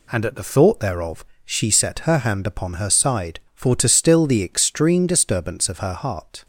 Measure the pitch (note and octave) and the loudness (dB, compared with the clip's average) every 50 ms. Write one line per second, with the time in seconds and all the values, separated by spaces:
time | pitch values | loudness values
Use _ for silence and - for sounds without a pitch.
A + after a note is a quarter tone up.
0 | _ - - A#2 G#2+ A2+ - - G2+ - - C3 D3+ G#3 A3+ - G#2+ G2 F2+ F2 | _ -4 -4 -4 -4 -4 -6 -8 -12 0 4 4 4 4 4 2 -4 -4 -4 -4
1 | E2+ E2 E2 - - - - _ - - - - - A2 G2 - - F2+ - - | -6 -8 -8 -12 -16 -20 -20 _ -12 -8 -6 -4 -2 0 2 0 0 0 -6 -4
2 | - D#3+ E3 D3 A#2+ A#2+ G2+ G2 F2+ G2+ - - G2+ F2+ F2 E2+ G#2 G2 - - | -2 0 0 0 0 -2 -2 -2 -4 -6 -6 -6 -8 -8 -6 -6 -2 0 2 2
3 | - C#3+ B2+ G#2+ F2 E2 - - _ _ _ - - C3 B2 - - A#2+ - - | 2 2 0 -2 -4 -6 -10 -14 _ _ _ -2 0 0 2 2 2 2 2 4
4 | - E3 E3 E3 D#3+ C#3 C3 G#2+ F#2 E2+ _ - - - _ - D#3 E3 F3 F3+ | 6 6 6 6 4 4 2 0 0 -2 _ -2 -2 -2 _ 0 2 2 4 2
5 | F3+ E3+ F3+ - - - G#2 F2+ D#2+ F#2 E2+ - - - F#2 - G#2 F#2 F2+ - | 2 2 0 0 0 0 -2 -2 -2 -6 -6 -4 -6 -6 -4 -6 -6 -6 -6 -6
6 | - C3+ G2 D#2 - _ - - - | -6 -8 -8 -8 -12 _ -20 -20 -20